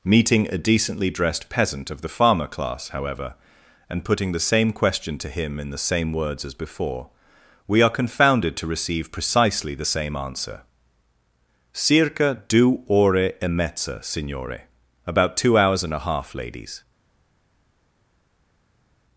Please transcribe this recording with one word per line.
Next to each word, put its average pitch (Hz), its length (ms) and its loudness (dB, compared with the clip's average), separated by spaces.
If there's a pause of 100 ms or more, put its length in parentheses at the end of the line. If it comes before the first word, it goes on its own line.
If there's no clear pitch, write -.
Meeting 110 480 4
a 92 60 -4
decently 101 540 0
dressed 82 360 -2
peasant 80 440 -4
of 73 100 -10
the 80 80 -10
farmer 104 380 2
class, 65 420 -8
however, 69 460 -8 (560)
and 87 140 -4
putting 101 280 0
the 82 80 -2
same 113 320 2
question 87 460 -2
to 78 100 -10
him 73 320 -6
in 71 80 -8
the 69 100 -8
same 82 360 -2
words 76 300 -4
as 69 100 -10
before, 69 560 -8 (580)
we 107 140 6
are 117 80 6
confounded 120 640 2
to - 100 -6
receive 80 460 -4
precisely 92 640 0
the 69 100 -8
same 76 320 -4
answer: 65 480 -10 (1120)
"Circa 147 720 2
due 123 400 4
ore 95 460 4
e 90 160 -4
mezza, 85 520 -4
Signore." 65 680 -8 (380)
(About 90 320 2
two 117 220 4
hours 95 240 4
and 80 100 -6
a 73 60 -4
half, 73 340 -4
ladies.) 60 520 -12 (2250)